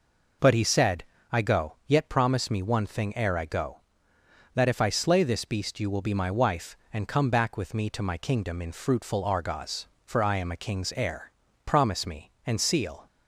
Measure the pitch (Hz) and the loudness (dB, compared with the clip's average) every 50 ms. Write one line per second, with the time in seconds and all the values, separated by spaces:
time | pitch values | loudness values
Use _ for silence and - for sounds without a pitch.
0 | _ _ _ _ _ _ _ _ - 135 117 117 107 - - 160 131 101 90 85 | _ _ _ _ _ _ _ _ 6 6 6 6 2 4 4 4 4 4 2 -2
1 | - _ _ _ _ _ - 120 107 - 110 87 80 78 - _ _ - 139 151 | -6 _ _ _ _ _ 0 0 2 2 2 2 2 -2 -10 _ _ 2 2 2
2 | - _ - 139 127 127 131 123 - - 113 98 92 104 120 113 104 - - - | 2 _ 2 2 4 4 2 0 0 -2 -2 -2 0 0 0 0 0 -2 -4 -4
3 | 107 101 - 120 113 101 90 85 82 80 - 90 78 67 - - _ _ _ _ | -4 -4 -4 -2 -2 0 0 -2 -4 -2 -4 -4 -4 -4 -10 -16 _ _ _ _
4 | _ _ _ _ _ _ _ _ _ _ _ 127 127 123 120 - 117 104 - - | _ _ _ _ _ _ _ _ _ _ _ 2 2 2 2 2 0 0 0 0
5 | - 160 175 190 185 123 113 - - _ 120 104 101 - - - 107 101 98 101 | 2 2 4 4 4 2 0 -2 -2 _ -4 -4 -4 -6 -6 -4 -4 -2 -2 -2
6 | 92 107 101 98 92 92 98 113 127 110 87 - - - - _ _ _ - 110 | -2 -2 -2 0 -2 -2 0 2 2 2 0 -4 -10 -16 -18 _ _ _ -6 -6
7 | 101 - - 147 143 127 123 117 117 110 - - 95 - - 110 107 107 - - | -6 -2 0 0 2 4 4 2 2 0 -2 -8 -8 -4 -4 -4 -4 -4 -4 -4
8 | 104 95 85 85 - - 135 117 95 92 85 87 85 85 82 - - - 131 110 | -4 -4 -4 -4 -2 -2 -2 -2 -2 -4 -6 -6 -6 -8 -10 -6 0 0 0 0
9 | - - - 101 90 101 98 90 80 - 78 76 69 - - - - _ _ _ | 0 -2 -4 -2 0 0 0 0 -2 -4 -6 -6 -8 -8 -10 -10 -10 _ _ _
10 | _ - - 120 107 104 101 95 90 87 87 - - - 101 95 90 - - 131 | _ -4 0 0 2 2 0 0 -2 -4 -6 -6 -6 -4 -4 -4 -4 -4 -4 -2
11 | 120 87 76 - - - _ _ _ _ _ _ _ - - 147 139 110 90 - | -4 -4 -4 -8 -14 -18 _ _ _ _ _ _ _ 2 2 4 4 2 0 -2
12 | - 85 80 73 - _ _ _ _ 139 113 104 - - - 156 104 82 71 - | -6 -6 -8 -10 -14 _ _ _ _ -4 -2 -2 0 0 0 0 -2 -4 -8 -12
13 | - _ _ _ _ | -20 _ _ _ _